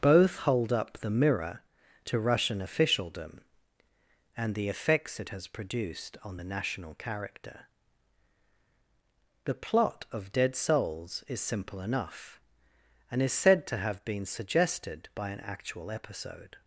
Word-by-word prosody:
Both 170 +6 +8
hold 125 -5 +2
up 115 -3 -1
the 110 - -5
mirror 130 +3 +2 0.4
to 120 - 0
Russian 115 -3 +2
officialdom 95 - +1 0.9
and 115 -2 -2
the 100 -1 -2
effects 155 +9 +1
it - - -7
has 95 -3 -8
produced 100 -1 -6
on 95 -4 -10
the 90 - -10
national 95 -4 -5
character. 105 -4 -9 1.8
The - - -1
plot - - +1
of 100 -3 -8
Dead 130 +1 +3
Souls 125 - +1
is - - -3
simple 95 0 -2
enough, 115 +4 -5 0.7
and 125 +2 +1
is 135 -2 +3
said 190 +4 +7
to 115 - -3
have 105 -2 -3
been 100 -3 -4
suggested 120 - 0
by 100 -1 -4
an 100 - -8
actual - - -9
episode. - - -9
110 Hz, 135 wpm, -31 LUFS, 100-130 Hz, 1.8 s, Both